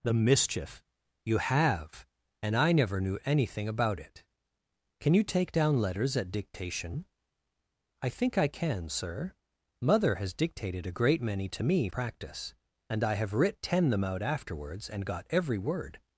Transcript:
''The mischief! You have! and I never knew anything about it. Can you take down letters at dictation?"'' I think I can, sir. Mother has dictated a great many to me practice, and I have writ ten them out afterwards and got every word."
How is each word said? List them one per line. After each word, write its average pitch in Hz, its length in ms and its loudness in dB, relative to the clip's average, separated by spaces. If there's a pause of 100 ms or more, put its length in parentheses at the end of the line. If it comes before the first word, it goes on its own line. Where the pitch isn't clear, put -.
''The 117 100 2
mischief! 113 680 4 (420)
You 110 120 2
have! 127 680 0 (340)
and 107 160 0
I 151 140 4
never 110 280 2
knew 95 240 0
anything 131 440 0
about 110 320 0
it. - 260 -18 (760)
Can 147 140 4
you 202 80 6
take 185 300 0
down 151 280 2
letters 107 380 0
at 95 140 -4
dictation?"'' 95 760 -6 (960)
I 131 80 -2
think 247 260 -2
I 160 120 4
can, 104 420 -4
sir. 90 440 -6 (460)
Mother 160 360 4
has 92 180 -4
dictated 92 540 -4
a 90 100 -6
great 143 240 4
many 101 280 -2
to - 140 -4
me 135 280 2
practice, - 680 -8 (340)
and 110 160 0
I 107 100 0
have 101 180 -2
writ 156 280 2
ten 175 280 2
them 101 140 2
out 92 180 -2
afterwards 90 680 -6
and 98 160 -6
got 95 260 -6
every 151 280 0
word." 127 420 -6 (160)